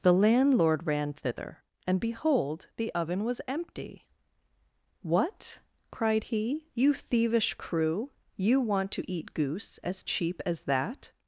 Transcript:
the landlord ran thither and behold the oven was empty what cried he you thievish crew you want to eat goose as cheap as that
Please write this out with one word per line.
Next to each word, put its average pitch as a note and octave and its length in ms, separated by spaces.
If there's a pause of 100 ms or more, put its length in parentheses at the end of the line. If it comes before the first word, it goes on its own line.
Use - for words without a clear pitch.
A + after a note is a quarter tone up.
the F3+ 100
landlord G3+ 720
ran D3 260
thither - 500 (220)
and F#3 140
behold A3+ 680 (100)
the A3+ 160
oven F3 300
was A#3 240
empty - 600 (920)
what F#3+ 580 (320)
cried A3 340
he A#3 500
you C#4 200
thievish A#3 640
crew E3 540 (260)
you A#3 240
want G3+ 320
to - 180
eat F3+ 220
goose D3+ 460
as - 240
cheap - 420
as F3 180
that C#3+ 480 (160)